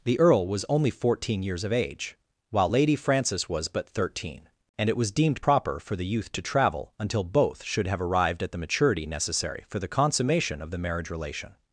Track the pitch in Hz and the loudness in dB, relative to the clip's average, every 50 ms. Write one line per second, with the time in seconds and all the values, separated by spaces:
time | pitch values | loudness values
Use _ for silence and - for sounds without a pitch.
0 | _ 120 127 - 165 175 139 104 87 90 101 101 - - 143 151 151 120 - - | _ 0 4 6 6 6 8 6 4 0 -2 -4 0 0 2 2 2 2 0 2
1 | - 123 117 - - - 110 95 95 98 90 85 104 98 113 123 98 69 69 - | 2 2 2 2 0 -2 -2 -2 0 -2 -2 -2 -2 0 0 0 0 -2 -6 -10
2 | - - - _ _ _ _ _ _ _ 113 104 92 85 104 131 151 151 151 - | -10 -12 -12 _ _ _ _ _ _ _ 2 2 4 4 4 4 4 4 2 2
3 | - - 135 135 123 - 98 90 - - 87 78 80 80 - 101 - - _ 113 | 2 2 2 2 2 0 -2 -4 -4 -4 -4 -4 -4 -2 -4 -4 -4 -4 _ -2
4 | 95 85 _ - - 85 67 69 - _ _ _ _ _ _ - 107 110 - 120 | -2 -2 _ -8 -10 -10 -12 -14 -20 _ _ _ _ _ _ -2 0 0 2 0
5 | 117 104 98 151 156 160 127 - - - 143 135 - - 69 73 - - 107 90 | -2 -2 2 2 2 2 2 0 2 2 2 2 2 -2 -6 -6 -6 -6 -6 -4
6 | 90 92 110 113 98 - - - - - - 135 131 101 78 73 - - _ - | -2 -2 -2 -4 -4 -4 -8 -8 -8 -2 0 2 2 2 0 -2 -10 -10 _ -10
7 | 107 101 - 107 90 87 98 143 131 85 - - - - - 113 98 95 98 87 | -8 -2 -2 -2 -2 2 2 2 2 2 0 -8 -10 -6 -4 -2 -2 -2 -2 -2
8 | 90 87 92 90 90 82 87 87 98 90 - 85 82 - - - 151 139 104 85 | -2 0 2 2 2 2 0 -2 -6 -6 -4 -8 -6 -4 0 2 2 2 2 0
9 | 76 76 78 73 - - 80 - - 78 - - - _ - 101 92 90 - - | -4 -6 -4 -4 -4 -4 -4 -4 -4 -6 -8 -10 -12 _ -8 -6 -6 -4 0 0
10 | 143 151 - - 127 131 160 170 151 - - 73 78 80 90 87 87 87 85 85 | 2 2 2 0 0 2 0 0 0 -4 -6 -8 -8 -8 -6 -4 -4 -4 -4 -4
11 | 82 - 85 82 80 73 69 - - - - _ _ _ | -6 -6 -6 -6 -6 -8 -8 -10 -12 -14 -18 _ _ _